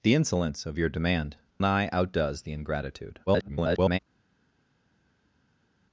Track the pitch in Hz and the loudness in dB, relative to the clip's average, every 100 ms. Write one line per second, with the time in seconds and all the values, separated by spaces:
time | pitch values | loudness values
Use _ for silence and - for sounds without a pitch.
0 | 107 143 160 90 82 73 - 78 82 80 | 4 4 2 0 -2 -4 -8 -2 -2 0
1 | 85 90 73 - _ _ 98 98 101 90 | 0 0 -2 -10 _ _ 0 2 2 0
2 | 92 87 73 71 - 76 76 73 67 - | 0 0 -2 -4 -8 -10 -4 -6 -6 -10
3 | - - - 101 - 71 82 85 92 90 | -16 -8 0 0 0 -2 0 2 2 2
4 | _ _ _ _ _ _ _ _ _ _ | _ _ _ _ _ _ _ _ _ _
5 | _ _ _ _ _ _ _ _ _ | _ _ _ _ _ _ _ _ _